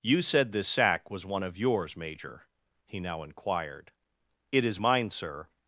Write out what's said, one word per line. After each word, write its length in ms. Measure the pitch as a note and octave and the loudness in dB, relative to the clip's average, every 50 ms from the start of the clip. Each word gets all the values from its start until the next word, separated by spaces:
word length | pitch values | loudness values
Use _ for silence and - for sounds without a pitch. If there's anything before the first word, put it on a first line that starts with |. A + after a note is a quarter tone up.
| - | 4
"You 200 | A2 C#3 F3+ F3 | 4 4 4 4
said 280 | - - D3 C3+ A2+ | 4 4 4 4 4
this 160 | G2+ G#2 F#2+ | 0 -2 0
sack 440 | - - C3 A#2+ G2+ E2+ E2 _ - | 0 2 4 6 4 4 2 _ -8
was 160 | G2+ F#2 E2+ | -10 -10 -6
one 160 | F#2+ G2 G2 F#2+ | -4 -2 -2 -2
of 160 | F#2 E2+ F#2 | -4 -4 0
yours, 360 | A2+ B2+ A#2 G2+ E2+ D2 - | 2 2 2 2 0 -4 -8
Major?" 520 | E2 E2 D#2+ D#2 - - C#2+ B1+ - - _ _ _ _ _ _ _ _ | -8 -8 -8 -8 -10 -12 -14 -14 -14 -20 _ _ _ _ _ _ _ _
he 120 | _ - G2 | _ -8 -6
now 220 | F2+ F2+ E2 D#2+ | -6 -6 -6 -6
inquired. 720 | D#2 D2 D#2 - - G#2 F#2 E2+ D#2+ D2 C#2 D2 - - _ _ _ _ _ _ _ _ _ _ _ _ | -8 -10 -14 -8 -4 -2 -2 -2 -2 -4 -10 -14 -18 -20 _ _ _ _ _ _ _ _ _ _ _ _
"It 140 | - C3+ A#2+ | 0 2 2
is 140 | A#2 G2+ | 2 -2
mine, 340 | F#2 G#2+ A#2+ B2+ B2+ A2+ G2+ | 0 2 2 4 2 2 -2
sir." 380 | - - F#2+ D#2+ D2 D2+ D#2 _ _ _ _ | -6 -8 -8 -8 -10 -10 -14 _ _ _ _